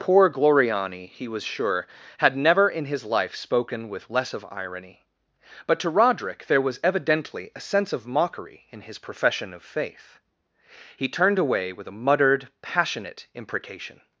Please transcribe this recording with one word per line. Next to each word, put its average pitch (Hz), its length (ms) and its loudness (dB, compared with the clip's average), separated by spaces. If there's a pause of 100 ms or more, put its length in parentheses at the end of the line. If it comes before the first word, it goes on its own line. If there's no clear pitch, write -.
Poor 185 280 8
Gloriani, 117 760 2
he 123 220 -12
was 110 160 -6
sure, 95 420 -2 (320)
had 131 180 4
never 170 320 4
in 160 180 -4
his 135 200 -6
life 104 300 0
spoken 117 520 -2
with 101 220 -10
less 123 240 -2
of 104 160 -8
irony; 92 540 -10 (640)
but 165 120 2
to 175 120 -2
Roderick 170 560 0
there 143 120 4
was 131 240 -2
evidently 156 720 0
a - 40 -14
sense 202 340 -2
of 117 140 -6
mockery 123 640 -4
in 110 100 -14
his 107 160 -16
profession 117 560 -2
of 87 80 -16
faith. - 560 -10 (800)
He 131 100 -4
turned 185 300 2
away 110 340 0
with 95 160 -12
a 98 100 -14
muttered, 135 500 2 (160)
passionate - 720 -4
imprecation. - 680 -10 (180)